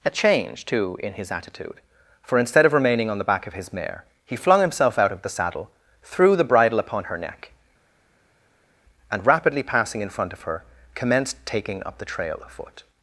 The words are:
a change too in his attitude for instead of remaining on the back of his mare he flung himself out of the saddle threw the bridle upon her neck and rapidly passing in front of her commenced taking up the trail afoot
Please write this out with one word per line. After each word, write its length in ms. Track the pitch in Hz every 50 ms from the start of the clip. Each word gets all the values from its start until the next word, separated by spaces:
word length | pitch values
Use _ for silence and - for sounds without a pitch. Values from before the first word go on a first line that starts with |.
| _
a 60 | 143
change 560 | - - - 214 196 131 87 - - - -
too 320 | - 131 117 101 92 92 - -
in 100 | 104 95
his 180 | - 98 -
attitude 480 | 95 85 - - - - 76 - - - _ _ _ _ _ _ _ _ _
for 160 | - 127 123
instead 260 | 120 120 - 156 156
of 80 | 156 147
remaining 340 | 147 131 123 120 117 113
on 120 | 110 104 101
the 100 | 98 -
back 160 | 101 92 -
of 80 | - -
his 180 | 95 90 -
mare 320 | - 92 80 - - - - _ _ _ _
he 100 | - 127
flung 260 | 117 - 190 185 202
himself 360 | 190 170 - - 139 123 -
out 140 | - 104 98
of 100 | 101 90
the 80 | - 98
saddle 400 | - - 87 87 - 76 - _ _ _ _ _ _ _
threw 340 | _ - - - 185 196 196
the 140 | 175 160 117
bridle 300 | 127 113 117 113 113 107
upon 240 | - - 113 104 92
her 160 | - 92 82
neck 320 | 82 - - _ - - _ _ _ _ _ _ _ _ _ _ _ _ _ _ _ _ _ _ _ _ _ _ _ _ _ _ _ _ _ _ _ _
and 140 | 104 101 92
rapidly 380 | 131 147 165 - 156 143 143 -
passing 400 | - - 120 110 - - 113 104
in 80 | 95
front 220 | - - 101 90 90
of 100 | - -
her 220 | - 80 82 - - - - - _ -
commenced 500 | - 127 123 123 131 135 135 - - _
taking 360 | - - 107 95 - 98 95 95
up 140 | 92 -
the 80 | - 101
trail 340 | - - - 87 80 78 - -
afoot 380 | - - - - - _ - _ _ _ _